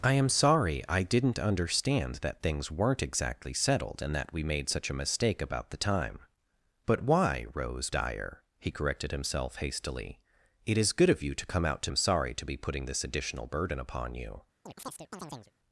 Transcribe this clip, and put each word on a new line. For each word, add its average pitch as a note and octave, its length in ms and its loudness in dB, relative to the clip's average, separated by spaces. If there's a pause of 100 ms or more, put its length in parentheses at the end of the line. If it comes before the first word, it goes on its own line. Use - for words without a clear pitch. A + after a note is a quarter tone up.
I C3 100 6
am C3+ 160 6
sorry B2+ 600 4
I F#2+ 140 4
didn't A#2+ 340 4
understand F2 840 2
that - 180 -4
things D2 300 0
weren't G#2+ 320 2
exactly C2 500 -2
settled - 480 0
and D2 140 0
that - 160 -4
we E2 100 -2
made D2+ 280 0
such - 200 -2
a C2 100 -2
mistake - 420 0
about C2 300 -6
the - 60 -10
time, E2 420 0 (680)
but - 180 2
why, A#2 500 2
Rose, B1+ 380 -4
Dyer," A1 560 -4 (160)
he - 120 -4
corrected D2 420 -2
himself C2+ 440 -2
hastily, B1+ 600 -6 (480)
"it A2 100 2
is A2 160 4
good F3+ 160 6
of - 140 4
you C#2 100 -2
to - 140 -6
come E2+ 180 2
out D2+ 180 0
to E2+ 80 -4
am D#2+ 100 -2
sorry C#2+ 380 2
to - 100 -6
be C2+ 140 -6
putting C2+ 260 -4
this C2 180 -4
additional C2+ 440 -4
burden D2 340 -2
upon A#1+ 340 -6
you." A#1 280 -10 (1300)